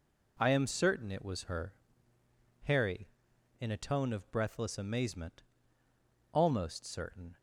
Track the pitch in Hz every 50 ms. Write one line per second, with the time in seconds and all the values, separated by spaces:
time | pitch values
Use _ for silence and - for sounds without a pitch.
0 | _ _ _ _ _ _ _ - 113 127 135 139 139 123 - - 175 185 - -
1 | 110 101 95 - - 98 92 - - - 90 82 85 101 - _ _ _ _ _
2 | _ _ _ _ _ _ _ _ _ _ _ _ - - 143 139 117 98 90 -
3 | 98 - _ _ _ _ _ _ _ _ _ _ 123 113 107 - - - 143 143
4 | 135 127 113 101 - _ - 117 110 104 - - 117 104 - - 98 101 110 123
5 | 127 113 - 90 80 80 _ - - _ _ _ _ _ _ _ _ _ _ _
6 | _ _ _ _ _ _ - 147 170 170 139 104 85 82 - - - - - -
7 | 85 87 - 92 87 85 87 _